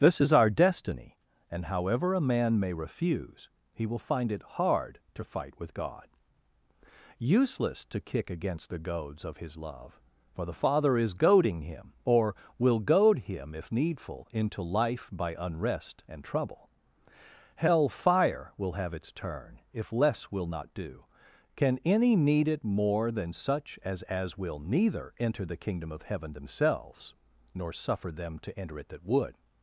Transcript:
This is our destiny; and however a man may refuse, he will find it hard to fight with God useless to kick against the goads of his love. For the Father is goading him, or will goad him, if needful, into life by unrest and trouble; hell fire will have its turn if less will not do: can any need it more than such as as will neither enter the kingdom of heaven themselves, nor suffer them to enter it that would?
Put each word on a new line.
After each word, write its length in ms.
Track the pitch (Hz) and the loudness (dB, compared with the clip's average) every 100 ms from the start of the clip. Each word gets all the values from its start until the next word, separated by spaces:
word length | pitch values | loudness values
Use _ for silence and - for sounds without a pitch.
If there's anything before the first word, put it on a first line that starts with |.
This 180 | 147 - | 6 6
is 140 | 143 | 6
our 160 | 143 113 | 8 6
destiny; 640 | 101 185 180 - 67 57 _ _ _ _ | 6 4 4 -6 -8 -10 _ _ _ _
and 160 | 85 82 | -8 -4
however 480 | 92 90 123 180 | -2 0 0 0
a 60 | 190 | 0
man 380 | 135 120 117 110 | 2 2 2 2
may 140 | 95 | 0
refuse, 760 | 82 78 - 175 117 64 - - _ _ | -2 -6 -4 -2 -2 -6 -16 -20 _ _
he 140 | - | -6
will 140 | 110 117 | -4 -6
find 320 | - 135 120 | -4 -2 0
it 100 | 104 | -4
hard 560 | - - 180 110 62 - _ | -6 -2 2 2 0 -14 _
to 100 | - | -12
fight 360 | 110 87 69 - | -8 -8 -8 -10
with 160 | 85 | -10
God 320 | - 78 - - _ _ _ _ _ _ _ - - - _ | -6 -8 -8 -20 _ _ _ _ _ _ _ -20 -20 -20 _
useless 640 | 120 208 269 - 98 65 | 2 4 4 0 -2 -2
to 140 | - 104 | -8 -8
kick 320 | - 120 - | -4 -4 -4
against 400 | 87 95 85 - | -4 -4 -6 -6
the 80 | 85 | -6
goads 440 | 82 85 73 71 | -4 -4 -6 -10
of 140 | 85 78 | -12 -10
his 180 | 82 | -12
love. 440 | 78 78 65 64 - _ _ _ | -10 -10 -12 -16 -20 _ _ _
For 100 | - | -8
the 120 | 85 | -6
Father 420 | 85 143 147 143 120 | 0 2 4 4 4
is 160 | 113 | 2
goading 480 | 90 165 202 123 82 | 2 6 6 6 0
him, 320 | 76 80 - _ | -6 -10 -14 _
or 320 | - 120 110 - - - | 2 4 4 -4 -20 0
will 220 | 123 113 | 2 2
goad 400 | 104 175 214 175 | 4 4 6 4
him, 340 | 98 87 69 | -2 -8 -6
if 180 | 78 - | -10 -4
needful, 560 | 113 160 151 - 67 - | 0 0 -2 -8 -12 -6
into 320 | 113 107 - | -2 -2 -2
life 440 | 87 101 117 123 - | -2 0 0 -2 -8
by 240 | 87 85 82 | -4 -4 -2
unrest 680 | 87 80 110 85 - - - | -4 -2 -2 -2 -6 -16 -16
and 160 | 78 | -14
trouble; 480 | - 151 139 - _ _ _ _ _ - - - - - | -4 -4 -4 -10 _ _ _ _ _ -20 -20 -20 -20 -2
hell 300 | 170 170 143 | 4 4 4
fire 680 | - 180 180 156 65 69 - | 2 2 4 2 0 -10 -4
will 160 | 95 | -4
have 220 | 87 87 | -2 -4
its 160 | 82 - | -6 -10
turn 500 | - 92 71 57 58 _ | -10 -8 -8 -10 -20 _
if 220 | 117 107 | -8 -4
less 380 | 113 147 120 - | 2 2 2 -6
will 160 | 98 85 | -4 -4
not 260 | 80 - | -4 -8
do: 300 | - 80 65 - _ - _ _ | -10 -10 -10 -20 _ -20 _ _
can 220 | - 139 127 | 0 0 2
any 300 | 160 214 247 | 2 2 4
need 320 | 214 147 151 151 | 4 6 4 2
it 160 | 156 | 0
more 480 | 110 101 104 104 117 | 0 2 2 2 0
than 220 | 113 85 | -2 -4
such 440 | 82 - 143 - - | -4 -2 -4 -4 -10
as 180 | 95 92 | -8 -6
as 320 | - 95 92 | -4 -4 -4
will 220 | - 90 76 | -6 -6 -6
neither 560 | 78 139 220 104 65 _ | -2 2 2 0 -10 _
enter 260 | 117 - | -4 -2
the 160 | 87 87 | -6 -6
kingdom 300 | - 90 80 | -6 -4 -6
of 100 | 78 | -10
heaven 320 | - 98 80 | -6 -6 -6
themselves, 800 | 73 69 - 151 82 - - - _ _ _ _ | -10 -12 0 0 0 -8 -20 -20 _ _ _ _
nor 180 | 92 85 | -8 -8
suffer 400 | - - 104 90 | -6 -4 -4 -4
them 280 | 80 85 78 | -8 -8 -8
to 200 | - 98 | -10 -10
enter 220 | 87 76 | -10 -10
it 80 | - | -12
that 160 | 76 | -14
would? 320 | 87 131 65 - _ _ | -2 -2 -2 -10 _ _